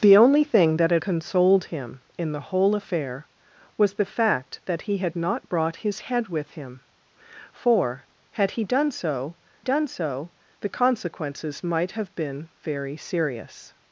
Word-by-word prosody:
The 200 -1 +10
only 275 +7 +8
thing 180 - +4
that 165 0 +3
at 165 -2 +3
consoled 180 +2 +3
him 135 -5 -8 0.2
in 160 -3 -2
the 145 - -4
whole 190 +5 +2
affair 150 -9 -4 0.5
was 200 -2 +4
the 205 - +1
fact 210 - 0
that 170 -3 -2
he 200 -2 -1
had 175 -2 -2
not 170 0 -2
brought 165 -1 0
his 210 -2 -3
head 240 -4 -2
with 155 -4 -4
him, 130 -5 -12 0.7
for, 175 - +1 0.3
had 200 -2 +1
he 225 - -2
done 275 +8 +2
so 155 - -4 0.2
done 290 +4 +1
so, 155 - -5 0.3
the 205 - -2
consequences 165 - -2
might 175 +1 0
have 205 -3 -6
been 150 -1 -5
very 140 -2 -4
serious. 155 -8 -4
175 Hz, 160 wpm, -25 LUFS, 150-205 Hz, 0.7 s, The